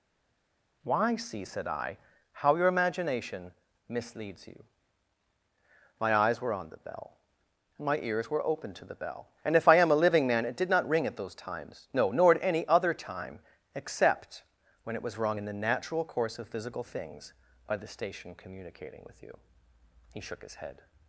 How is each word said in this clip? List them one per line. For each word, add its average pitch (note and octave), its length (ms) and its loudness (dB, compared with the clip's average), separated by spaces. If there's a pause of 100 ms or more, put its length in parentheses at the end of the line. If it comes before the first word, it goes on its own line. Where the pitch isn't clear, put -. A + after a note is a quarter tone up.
(840)
"Why, F#3+ 320 0
see," G#2+ 300 -8
said F2+ 220 -8
I, C#2+ 320 -6 (340)
"how C#3+ 220 8
your F3 120 6
imagination D#3+ 840 0 (340)
misleads A2 600 -8
you. - 180 -18 (1300)
My A2 160 4
eyes A2+ 260 4
were A#2+ 140 -2
on E2+ 160 -8
the - 80 -18
bell, - 400 -14 (580)
and D3 80 -10
my C#3+ 140 0
ears A2+ 320 -4
were D3+ 120 -2
open A#2 320 -4
to - 120 -16
the - 80 -12
bell, - 340 -10 (140)
and D#3 140 2
if D#3+ 100 6
I D#3+ 80 10
am E3+ 160 6
a D3+ 80 6
living E3 260 4
man, A#2+ 200 2
it B2 100 -6
did F3+ 140 -2
NOT F3 200 2
ring D#3 160 0
at A2 120 -4
those F#2+ 180 -8
times. - 580 -12
No, A2 200 2
nor F3 180 6
at D#3+ 120 4
any E3+ 260 0
other E3+ 260 4
time, F2+ 460 -10 (320)
except - 720 0 (400)
when A2+ 120 -6
it A2 60 -6
was A2 160 -6
rung G#2+ 220 -2
in G2+ 80 -6
the G2+ 80 -6
natural B2 520 -4
course A#2 360 -4
of A2 80 -12
physical A#2 340 -8
things D2+ 520 -12 (340)
by G#2+ 80 -2
the G2+ 100 -12
station F#2+ 480 -12
communicating F#2 720 -16
with - 160 -20
you." - 160 -18 (720)
He G#2 100 -12
shook - 220 -12
his - 140 -18
head. - 260 -14 (260)